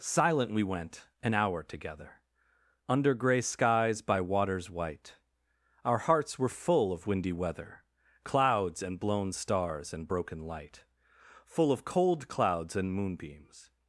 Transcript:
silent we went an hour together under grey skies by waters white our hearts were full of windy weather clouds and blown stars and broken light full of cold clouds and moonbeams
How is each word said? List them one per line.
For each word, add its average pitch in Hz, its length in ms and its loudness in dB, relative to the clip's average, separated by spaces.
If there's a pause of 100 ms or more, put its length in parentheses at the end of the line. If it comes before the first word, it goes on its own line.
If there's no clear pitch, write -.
silent 151 480 2
we 107 120 2
went 90 460 -6 (120)
an 113 140 0
hour 101 260 2
together 76 600 -14 (680)
under 139 240 4
grey 127 260 2
skies 113 600 2
by 98 180 2
waters 95 480 0
white 85 500 -8 (680)
our 120 140 2
hearts 160 400 2
were 127 100 2
full 127 420 2
of 85 140 -6
windy 95 260 0
weather 85 520 -6 (400)
clouds 113 580 2
and 92 180 -6
blown 101 320 0
stars 87 600 -4
and 80 140 -8
broken 82 400 -4
light 78 400 -12 (580)
full 160 260 2
of 123 140 0
cold 180 460 0
clouds 90 480 0
and 95 160 -2
moonbeams 85 760 -8 (160)